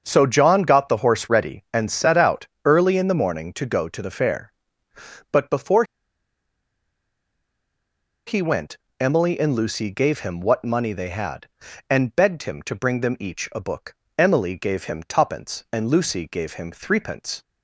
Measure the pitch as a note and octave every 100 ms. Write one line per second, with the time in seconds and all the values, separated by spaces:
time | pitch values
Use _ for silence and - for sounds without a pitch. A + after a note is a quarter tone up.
0 | - D#3 C#3 C3 D3 G3 D3+ C#3 - A2
1 | A#2+ A2 - A2+ D#2 - _ A2+ G#2+ -
2 | D#3+ E3+ C3+ - - _ - D#3+ F#3 F#3
3 | F#3+ F3 F#2+ D#2+ E2 - B2+ G2 E2 -
4 | F#2+ - B2 - - _ _ _ _ -
5 | - - _ D3 - C#3 - G3+ A#3 _
6 | _ _ _ _ _ _ _ _ _ _
7 | _ _ _ _ _ _ _ _ _ _
8 | _ _ - G#3 D#3+ A2+ D2 - _ _
9 | C3 D#3+ F3 F3 D#3 A#2 A2 - G#2+ F#2+
10 | C#3 D3+ G2 F2 F#2+ B2+ A#2+ A#2 A#2 F#2
11 | F2+ F#2 F#2+ C2+ - _ - - _ C3+
12 | B2+ - G3 E3 - D2 - G#2 B2+ B2
13 | A#2+ B2 G2+ - - A2 F#2+ D#2+ - _
14 | _ - F#3 D#3 F2+ F2+ G2+ F#2+ - D#2+
15 | - - A#2+ - - - _ A2+ A2+ D#3+
16 | E3+ F#2 D#2+ F2+ D#2+ - E2+ - - G#3+
17 | - E2 - - _ _